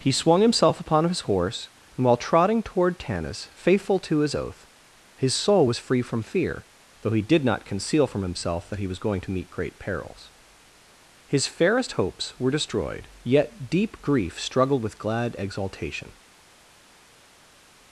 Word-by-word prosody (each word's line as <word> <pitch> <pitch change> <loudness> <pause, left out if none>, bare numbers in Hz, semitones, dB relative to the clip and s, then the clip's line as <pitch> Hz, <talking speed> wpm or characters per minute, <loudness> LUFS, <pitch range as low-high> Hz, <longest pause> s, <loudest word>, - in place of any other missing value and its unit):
He 135 - +2
swung 165 +8 +5
himself 205 -8 +5
upon 165 -2 +2
his 175 -7 -3
horse 90 -3 -1 0.3
and 130 - -1
while 120 -1 +6
trotting 180 - +3
toward 180 -2 0
Tanis, 85 -3 -7
faithful 195 +1 +2
to 165 -6 0
his 150 -2 +1
oath, - - -7 0.5
his 130 -1 +1
soul 205 -8 +5
was 120 -2 +1
free 125 -2 0
from 120 -2 -5
fear, - - -3 0.3
though 105 - -2
he 110 -1 +2
did 160 - +3
not 120 -5 0
conceal 100 +9 +1
from 100 -4 -5
himself 85 -1 -5
that 105 - -8
he 100 - -4
was 95 -1 -6
going 100 -2 -3
to 100 - -7
meet 90 -1 -7
great - - -7
perils. - - -9 1.0
His 140 -1 +1
fairest 240 +10 +2
hopes - - -4
were 130 0 +1
destroyed, 150 +2 -3 0.2
yet 135 -1 +1
deep 200 +7 -1
grief 125 - -1
struggled 130 -2 +1
with 105 - -7
glad 115 +2 -3
exaltation. 95 -1 -7
130 Hz, 160 wpm, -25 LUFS, 105-170 Hz, 1.0 s, while